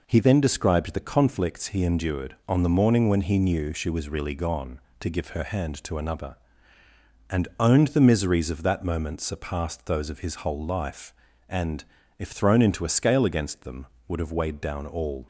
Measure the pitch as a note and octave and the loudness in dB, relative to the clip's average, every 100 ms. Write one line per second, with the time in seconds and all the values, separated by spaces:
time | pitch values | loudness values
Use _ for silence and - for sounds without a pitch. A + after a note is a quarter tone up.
0 | _ A2+ B2+ C#3+ C3+ - G#2 F2 D#2+ - | _ 4 6 6 4 2 2 2 0 -8
1 | - C#3+ C3+ - F2 - - G2 F2+ E2+ | -2 0 2 0 -4 -4 -6 -2 0 0
2 | D#2+ C#2+ C2 - - F#2 F2 F2 G#2+ A#2 | -2 -4 -8 -14 -4 0 2 4 4 4
3 | A2+ G2+ F2 G2 F#2 E2 D2+ D#2+ F2 E2 | 4 2 2 2 2 2 -2 -4 -4 -4
4 | D2 D2+ D2 C#2+ E2+ D#2+ C2 B1+ _ _ | -4 -6 -4 -4 -4 -4 -6 -14 _ _
5 | F2+ E2+ - E2+ D#2 G#2 E2 D2 - D#2 | -6 -6 -6 -8 -4 -4 -4 -8 -8 -6
6 | D#2 D#2 C#2+ - _ _ _ _ _ _ | -6 -6 -10 -14 _ _ _ _ _ _
7 | _ _ _ F#2 E2 - A2+ C3 C#3+ D3 | _ _ _ -2 -2 0 4 6 6 6
8 | B2+ A2 F#2+ F2 D#2+ D#2 F#2 F#2+ F#2 E2 | 6 6 4 0 0 -2 -2 -2 -2 -4
9 | D2+ D2+ - - - F2+ E2 - - D#2+ | -4 -8 -10 -10 -6 -6 -6 -8 -4 -4
10 | D2+ D#2 F2 - D#2+ D2 D#2 F2+ C#2+ - | -4 -8 -8 -6 -6 -6 -4 -4 -6 -10
11 | - _ _ _ _ F#2+ E2+ D2+ - _ | -20 _ _ _ _ -4 -4 -6 -10 _
12 | _ _ G2 - G2+ A2+ A2+ F2 E2 - | _ _ -12 0 4 6 4 2 -4 0
13 | A#2 C3 G#2+ D#2 C#2+ - - B1+ C2 _ | 2 2 2 0 -6 -10 -14 -14 -16 _
14 | - E2 D#2+ E2 D#2+ D2 D#2 C#2+ D2+ E2 | -10 -6 -4 -2 -2 -4 -6 -6 -8 -6
15 | D#2 C2+ | -6 -6